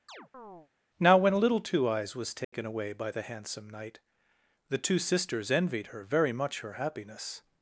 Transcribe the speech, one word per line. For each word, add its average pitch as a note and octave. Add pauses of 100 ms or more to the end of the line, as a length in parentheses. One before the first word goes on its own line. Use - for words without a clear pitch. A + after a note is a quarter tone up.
(1000)
Now, F3+
when G3
Little A3+
Two C#3+
Eyes G#2+
was A#2
taken -
away A2
by G#2+
the G#2+
handsome G#2+
knight, A2 (720)
the C3+
two F3+
sisters B2
envied C3+
her G#2+
very C3+
much C#3
her G#2+
happiness. A2 (180)